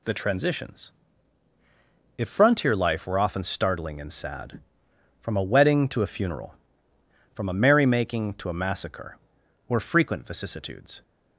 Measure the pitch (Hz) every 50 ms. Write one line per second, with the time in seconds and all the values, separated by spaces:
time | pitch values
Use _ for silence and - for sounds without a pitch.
0 | _ 113 104 - - 104 95 92 127 180 156 - - - - - - - _ _
1 | _ _ _ _ _ _ _ _ _ _ _ _ _ _ _ _ _ _ _ _
2 | _ _ _ - 120 - - - 208 233 240 - - 143 110 95 90 85 82 90
3 | - 92 92 98 104 104 - 98 92 - - - 107 95 92 82 80 80 73 73
4 | 73 76 - - - 73 71 67 55 - - - - _ _ _ _ _ _ _
5 | _ _ _ _ _ - 107 98 95 92 110 135 143 147 147 143 139 135 - 123
6 | 101 - - - 101 90 78 62 52 - - _ _ _ _ _ _ _ _ _
7 | _ _ _ _ _ _ _ - 104 95 90 95 120 139 147 147 143 127 123 120
8 | 117 - - 113 107 104 101 - - 90 85 85 90 95 98 - - 82 - -
9 | - - - _ _ _ _ _ _ _ _ _ _ _ 123 113 - - - 170
10 | 156 - 101 78 58 - 104 - - - - 78 - - 62 50 - - - -
11 | _ _ _ _ _ _ _